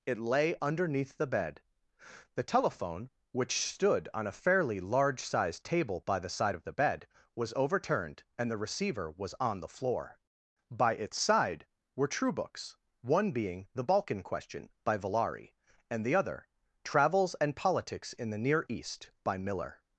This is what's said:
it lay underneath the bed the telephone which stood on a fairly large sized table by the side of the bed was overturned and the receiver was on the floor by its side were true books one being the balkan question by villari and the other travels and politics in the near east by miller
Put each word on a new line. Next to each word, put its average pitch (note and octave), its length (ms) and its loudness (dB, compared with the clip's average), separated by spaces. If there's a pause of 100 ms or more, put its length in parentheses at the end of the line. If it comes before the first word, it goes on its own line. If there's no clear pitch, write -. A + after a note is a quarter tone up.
it B2 100 0
lay C3+ 460 2
underneath D3 540 0
the D3 120 0
bed F2+ 320 -2 (720)
the - 80 -2
telephone A#2+ 680 0 (220)
which - 280 0
stood C#3+ 540 0
on A2 100 -2
a G2 140 -6
fairly D#3+ 420 4
large B2+ 400 2
sized G2 420 0
table C3 360 0
by G2 180 0
the F2+ 120 -4
side G#2 260 0
of E2+ 100 -8
the - 80 -8
bed A2+ 340 0 (300)
was A#2 220 -4
overturned C3+ 680 0 (140)
and A#2+ 120 0
the A2+ 60 -2
receiver G#2 560 -4
was F#2 300 -6
on G#2+ 180 0
the D2+ 80 -10
floor A2+ 520 -4 (520)
by A2+ 240 4
its G#2 240 -6
side B2+ 460 2 (320)
were C#3 100 4
true C4 240 0
books - 460 -8 (240)
one E3 320 2
being F#2+ 400 -4
the B2+ 100 -4
balkan C3+ 400 2
question - 460 -6 (160)
by G#2+ 120 2
villari F#2+ 540 -2 (380)
and A2 160 -2
the C#3 100 2
other A#2 320 0 (380)
travels E3 560 4
and D3 160 0
politics - 560 -2
in A#2 160 -6
the G#2 100 -4
near C#3+ 300 2
east - 420 -10 (140)
by G2 120 0
miller F#2+ 460 -6 (160)